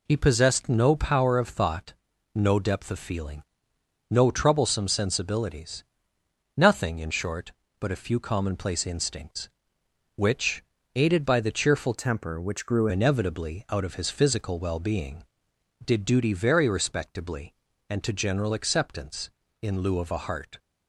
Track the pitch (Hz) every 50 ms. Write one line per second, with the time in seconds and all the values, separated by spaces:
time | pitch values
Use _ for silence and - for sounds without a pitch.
0 | _ - 147 147 - 151 120 110 127 131 - - - - 123 110 120 135 156 151
1 | - - 147 135 131 127 123 123 120 - - - 104 85 80 98 _ - - _
2 | _ _ _ _ _ _ _ 107 104 101 101 101 95 104 98 - - - 98 -
3 | - - 90 82 78 71 73 76 - _ _ _ _ _ _ _ _ _ _ _
4 | _ _ 110 120 127 123 - - - 151 151 151 127 - - 110 101 95 - -
5 | 104 95 - - 87 87 104 113 117 90 78 73 80 - - - _ _ _ _
6 | _ _ _ _ _ _ _ _ _ _ _ - 165 208 196 - - 82 82 80
7 | 80 80 - - - 90 82 85 - - _ _ _ _ _ _ - 98 90 -
8 | - - 117 120 - - 113 101 98 95 92 - - 101 87 - - 92 85 82
9 | - - - 78 78 76 _ - - - _ _ _ _ _ _ _ _ _ _
10 | _ _ _ - 101 104 131 - - - - - _ _ _ _ _ _ _ 127
11 | 143 165 175 165 143 135 127 120 107 110 - - - 147 147 - - 131 113 -
12 | - 127 113 104 - 82 80 82 87 98 104 - - - 120 117 110 107 92 92
13 | 110 143 143 120 98 90 78 87 82 78 82 95 - - 104 101 92 87 - -
14 | 85 - - - 147 143 - 107 - - 90 85 90 87 82 82 87 107 107 98
15 | 73 67 73 82 - _ _ _ _ _ _ _ _ _ _ _ - - 120 107
16 | 98 - 123 127 120 110 101 87 104 120 156 175 151 117 95 85 - - - 87
17 | 80 _ _ 95 85 87 82 71 73 - _ _ _ _ _ _ _ _ 104 101
18 | - - 104 95 - 101 92 98 104 107 110 107 - - - 165 147 - - -
19 | 69 73 - - - - _ _ _ _ _ _ - 107 98 95 90 98 92 87
20 | 87 82 90 82 - - 87 71 - _ - - _ _ _ _ _